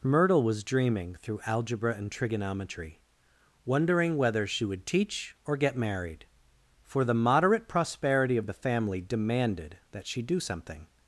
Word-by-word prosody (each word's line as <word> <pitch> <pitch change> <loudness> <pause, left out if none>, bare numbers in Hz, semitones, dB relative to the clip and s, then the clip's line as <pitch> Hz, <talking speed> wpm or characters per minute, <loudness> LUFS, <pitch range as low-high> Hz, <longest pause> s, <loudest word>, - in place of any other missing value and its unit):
Myrtle 160 +5 +6
was 110 -3 0
dreaming 110 -7 0
through 105 -1 -7
algebra 115 +1 -1
and 105 -1 -8
trigonometry, 95 -8 -5 0.6
wondering 165 +5 +3
whether 115 -6 +2
she 110 +4 -1
would 95 -2 -7
teach 200 +2 -1
or 150 -1 0
get 140 -3 +1
married, 90 -9 -4 0.6
for 135 -1 -1
the 120 - +2
moderate 185 - +5
prosperity 135 -6 +2
of 110 -2 -1
the 100 - -7
family 110 -8 -2
demanded 110 -4 -2 0.2
that - - -12
she 125 - -4
do 175 +10 -1
something. 80 - -7
115 Hz, 145 wpm, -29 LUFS, 100-135 Hz, 0.6 s, Myrtle